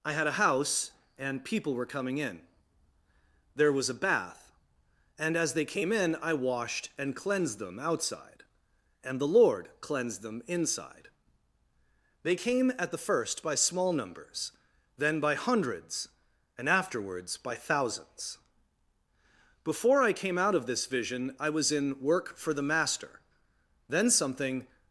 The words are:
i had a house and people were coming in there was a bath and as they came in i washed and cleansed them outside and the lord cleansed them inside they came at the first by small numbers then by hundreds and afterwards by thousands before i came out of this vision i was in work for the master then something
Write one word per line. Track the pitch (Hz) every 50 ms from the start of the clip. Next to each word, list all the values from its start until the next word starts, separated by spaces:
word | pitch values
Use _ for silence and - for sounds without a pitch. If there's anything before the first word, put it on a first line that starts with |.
| _
i | 147 147
had | 156 156
a | 151 139 180
house | 208 175 139 131 143 - - - - - - _ _ _ _
and | - 135 135 135 131 131
people | - 220 208 - 151 131
were | 120 123
coming | 120 - 143 127 127 131
in | 147 147 120 90 82 - _ _ _ _ _ _ _ _ _ _ _ _ _ _ _ _ _ _ _ _ _ _
there | 143 151 147
was | 139 139 123
a | 123 120
bath | 110 - 190 165 113 92 87 - - - - _ _ _ _ _ _ _ _ _ _ _ _ _ -
and | 156 160 160
as | 165 165 147 -
they | 165 151
came | - - 196 160 175
in | 226 220 185 165 160 -
i | 151 165 160
washed | 139 127 127 123 120 117 117 - - - - _
and | - 139 139 131
cleansed | - - 190 202 196 175 135 107 98
them | 107 92 90
outside | 117 139 165 165 - - - 107 73 - - - - - _ _ _ _ _ _ _ _ _ _ _ -
and | 131 131 127
the | 143
lord | 147 180 240 233 170 110 92 87 - - _
cleansed | - - 151 131 120 120 107 92 107
them | 110 107 120 -
inside | - 175 175 160 135 - - 78 65 - - - - _ _ _ _ _ _ _ _ _ _ _ _ _ _ _ _ _ _ _ _ _ _ -
they | 156 180
came | 180 - 233 247 254 262 254 254 -
at | 175 170
the | - -
first | - - 196 131 110 - - -
by | - 160 143
small | 127 - - 175 180 185 185
numbers | 175 143 107 90 82 80 - - - - - - _ _ _ _ _ _ _ _ _ -
then | 143 151 160 156
by | 143 147 143
hundreds | 127 - 233 254 220 165 123 101 82 - - - - - - _ _ _ _ _ _ _ _ _ -
and | 123 143
afterwards | 180 190 180 - - 117 101 98 90 90 90 87 - -
by | - 127 120
thousands | - - - 160 143 131 117 - 87 78 _ _ - - - - - _ _ _ _ _ _ _ _ _ _ _ _ _ _ _ _ _ _ _ _ _ _ _ _ _
before | 160 151 - - 233 269 285
i | 254 220
came | 185 - - 190 180
out | 175 185 208 196
of | 160 117
this | 120 123 - -
vision | - 131 123 110 98 127 123 127 135 - -
i | 143 156
was | 151 156 143 -
in | 151 143 143 139 135 135
work | 131 143 170 185 175 - -
for | - - 160
the | 151 143
master | 139 143 156 160 151 139 - - - - - - _ _ _ _ _ _ _ _ _ _ _ _ _ -
then | 131 175 220 247
something | 226 - 165 135 127 131 139 131 131 127 120 - _ _ _ _